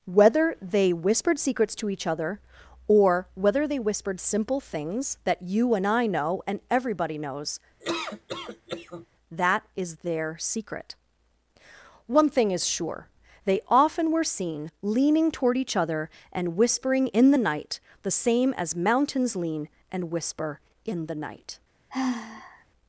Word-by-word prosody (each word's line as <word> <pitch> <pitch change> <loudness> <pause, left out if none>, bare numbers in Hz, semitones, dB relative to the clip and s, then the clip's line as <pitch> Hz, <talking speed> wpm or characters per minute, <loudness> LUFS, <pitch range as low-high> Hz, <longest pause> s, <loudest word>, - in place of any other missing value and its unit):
Whether 220 - +6
they 190 -1 +2
whispered 220 - +2
secrets 230 -7 0
to 215 - -4
each 195 -2 -5
other 165 +4 -3 0.5
or 190 -4 +6
whether 205 +10 +2
they 290 -2 -2
whispered 200 -4 -3
simple 220 +9 -1
things 195 - -5
that 180 -2 0
you 225 +6 +1
and 195 -1 -1
I 230 +3 +2
know 170 -1 -1
and 200 +1 -3
everybody 215 -11 -1
knows, 145 0 -6 1.7
that 180 +5 +2
is 180 -4 -6
their 160 -2 -4
secret. 225 +5 -5 1.1
One 300 +5 +5
thing 240 -7 +2
is 175 -1 0
sure: 165 -2 -3 0.4
they 195 -1 +2
often 310 - +5
were 325 0 +2
seen 165 - -4
leaning 290 +10 +3
toward 250 -4 +1
each 255 -4 -1
other 160 -2 -1 0.2
and 175 -2 -3
whispering 260 +4 +2
in 240 +5 +7
the 285 - +6
night 175 - -1 0.2
the 195 - -3
same 245 +5 +2
as 175 -7 -3
mountains 245 +6 +1
lean 160 -4 -4 0.2
and 180 -3 -5
whisper 155 -2 -5 0.2
in 170 -8 -5
the 165 - -6
night. 150 -1 -11
200 Hz, 135 wpm, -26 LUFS, 170-250 Hz, 1.7 s, in